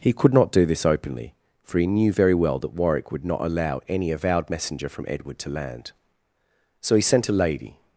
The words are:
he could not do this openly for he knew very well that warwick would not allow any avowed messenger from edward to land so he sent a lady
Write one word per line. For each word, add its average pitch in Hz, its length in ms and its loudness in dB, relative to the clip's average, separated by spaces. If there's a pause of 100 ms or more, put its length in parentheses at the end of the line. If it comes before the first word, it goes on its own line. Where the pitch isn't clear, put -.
he 123 120 2
could 131 200 4
not 131 180 6
do 90 140 6
this 80 180 -2
openly 67 520 -2 (280)
for - 140 -4
he 87 80 2
knew 104 260 2
very 92 220 4
well 80 240 0
that - 140 -8
warwick 82 400 -2
would 73 140 -8
not 87 160 -4
allow 80 440 -4
any 90 260 -2
avowed 85 360 -2
messenger 76 400 -8
from - 180 -12
edward 69 340 -10
to - 100 -10
land 65 420 -10 (880)
so - 140 0
he 104 80 6
sent 120 260 2
a 107 40 -2
lady 80 460 -2 (200)